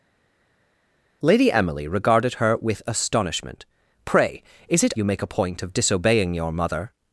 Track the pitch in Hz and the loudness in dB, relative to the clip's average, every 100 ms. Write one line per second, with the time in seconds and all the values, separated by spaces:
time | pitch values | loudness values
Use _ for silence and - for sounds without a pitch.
0 | _ _ _ _ _ _ _ _ _ _ | _ _ _ _ _ _ _ _ _ _
1 | _ _ 147 226 262 113 90 73 73 98 | _ _ 2 4 4 2 0 -4 -4 0
2 | 117 113 123 - 110 117 110 101 - 110 | 4 4 2 0 0 2 -2 -4 -6 -6
3 | - 120 90 - 64 - - _ _ _ | -2 -2 -2 -6 -10 -16 -20 _ _ _
4 | - 185 117 - _ - - 170 254 - | 0 2 2 -4 _ -20 -2 0 0 0
5 | 101 98 101 - 92 87 92 123 113 95 | -2 -2 -4 -2 -2 -4 -6 -4 0 2
6 | 107 113 90 85 82 82 85 78 101 _ | 2 2 2 -2 -4 -2 -4 -4 -8 _
7 | _ | _